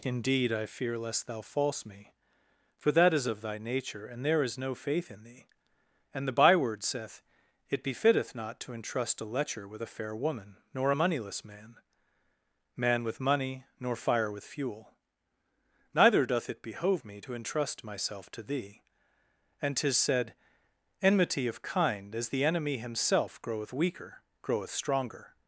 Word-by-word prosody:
Indeed 125 0 +1
I 110 -1 -1
fear 120 +1 -4
lest 115 -1 -2
thou 115 -3 -7
false 145 +4 -1
me, 100 -1 -17 0.6
for 150 - +2
that 170 +2 +7
is 145 -5 +2
of 110 -3 -3
thy 105 -1 -5
nature 115 -1 -4
and 120 +2 -9
there 155 0 +4
is 125 0 -3
no 130 0 -3
faith 155 +5 -3
in 105 +1 -16
thee, 120 +3 -21 0.7
and 135 +1 -4
the 130 - -1
byword 120 - +6
saith, 110 -2 -3 0.5
'It 140 -1 -2
befitteth 140 - +3
not 115 0 -8
to 125 - -8
entrust 115 +1 -2
a - - -5
lecher 110 -3 -3
with 110 +2 -13
a 115 - -8
fair 110 -1 -6
woman 110 -7 -4 0.2
nor 135 +1 +1
a 140 - +5
moneyless 145 - 0
man 110 +2 -17 1.0
man 120 -1 +3
with 115 -1 -4
money 130 -1 0 0.2
nor 125 -2 -2
fire 110 -1 +1
with 105 -1 -10
fuel.' 115 -7 -7 1.0
Neither - - +8
doth - - -1
it - - -9
behove 170 - -1
me 100 0 -13
to 125 +3 -8
entrust 135 +3 -3
myself 100 -2 -5
to 115 - -9
thee; 110 -4 -6 0.8
and 140 -1 -1
'tis 140 -1 +3
said, 125 -2 +3 0.7
'Enmity 185 -9 +4
of 115 - -4
kind, 110 - -1
as 115 0 -2
the 135 +3 +1
enemy 150 -4 +1
himself 115 -1 +1
groweth 110 -1 -6
weaker 170 +6 -3 0.2
groweth - - -2
stronger.' 135 -4 -3
125 Hz, 165 wpm, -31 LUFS, 110-140 Hz, 1.0 s, Neither